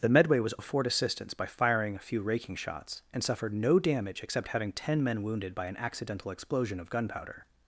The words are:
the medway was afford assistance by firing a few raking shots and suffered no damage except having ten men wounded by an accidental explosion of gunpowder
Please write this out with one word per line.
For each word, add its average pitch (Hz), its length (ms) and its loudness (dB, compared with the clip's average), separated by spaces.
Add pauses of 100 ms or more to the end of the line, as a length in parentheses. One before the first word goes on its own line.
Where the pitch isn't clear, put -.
the 117 80 2
medway 151 300 8
was 110 160 0
afford 135 300 0
assistance - 480 -2
by 95 140 -6
firing 110 480 2
a 98 40 -12
few 113 220 -4
raking 107 320 -2
shots - 480 -8 (100)
and 120 120 -4
suffered 110 280 -2
no 120 280 6
damage 127 420 0
except - 280 -4
having 107 220 -2
ten 151 300 0
men 113 220 0
wounded 101 320 -4
by 90 100 -4
an 92 120 -6
accidental 110 520 -6
explosion 104 500 -2
of 85 100 -12
gunpowder - 580 -4 (200)